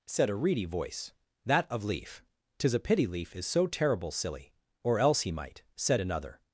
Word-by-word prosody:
said - - +2
a 100 - -1
reedy 155 - +1
voice 90 +1 -6 0.3
that - - +3
of 120 -3 -3
Leaf. 105 -2 -5 0.3
"'Tis 140 -4 +2
a 120 - +3
pity 220 - +3
Leaf 85 0 -7
is 90 0 -5
so 175 +2 +4
terrible 155 -4 0
silly, - - -5 0.3
or 120 -2 +2
else 145 +2 +6
he 95 - -2
might," 75 -5 -9
said - - +3
another. 80 -6 -5
105 Hz, 195 wpm, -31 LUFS, 90-145 Hz, 0.3 s, else